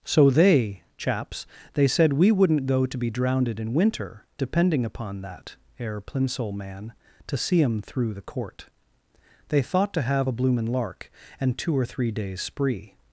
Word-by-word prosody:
So 145 -3 +6
they 135 - +4
chaps - - -4 0.3
they 140 -1 +4
said 155 +2 +4
we 175 +10 +6
wouldn't 160 -9 +3
go 130 -1 +3
to 130 0 -6
be 120 -1 -1
drownded 125 -1 0
in 110 +1 -4
winter 165 - 0
depending 150 0 +1
upon 100 -3 -7
that 90 -5 -12 0.2
'ere 110 -3 -5
Plimsoll 125 -1 -3
man 100 +2 -9 0.3
to 140 - -2
see 170 +6 +3
'em 115 -7 +1
through 115 0 -3
the 100 - -11
court. - - -9 0.8
They 145 -2 +3
thought 190 +9 0
to 165 - +1
have 135 0 0
a 130 - 0
bloomin' 125 -1 +1
lark 120 -5 -4 0.3
and 130 -2 0
two 160 -5 -1
or 130 - +2
three 120 -1 -3
days' 100 -4 -5
spree. 120 -8 -3
125 Hz, 175 wpm, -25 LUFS, 110-140 Hz, 0.8 s, So